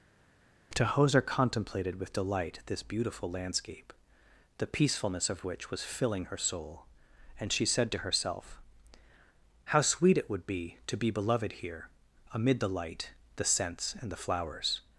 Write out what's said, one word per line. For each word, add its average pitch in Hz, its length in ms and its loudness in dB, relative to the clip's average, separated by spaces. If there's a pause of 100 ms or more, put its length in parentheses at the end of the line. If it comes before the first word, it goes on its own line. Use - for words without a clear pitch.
(720)
Tahoser 135 500 6
contemplated 95 760 0
with 92 140 -6
delight 95 500 0
this - 180 -4
beautiful 104 500 -2
landscape, - 640 -6 (640)
the 110 100 0
peacefulness 101 600 0
of 98 160 -4
which - 280 -6
was - 100 -6
filling 104 440 -2
her 98 120 -10
soul, 78 480 -6 (540)
and 104 120 -2
she 113 140 2
said 120 240 2
to 95 100 -2
herself, - 640 -4 (1120)
"How 151 60 8
sweet 175 360 6
it - 120 0
would 98 160 -2
be 87 400 -4
to - 100 -2
be 113 140 2
beloved 107 440 2
here, 82 360 -10 (420)
amid 120 280 2
the 101 100 0
light, 87 420 -4 (240)
the - 80 -2
scents, - 560 -2
and 101 120 -6
the 82 100 -8
flowers." 87 600 -2 (160)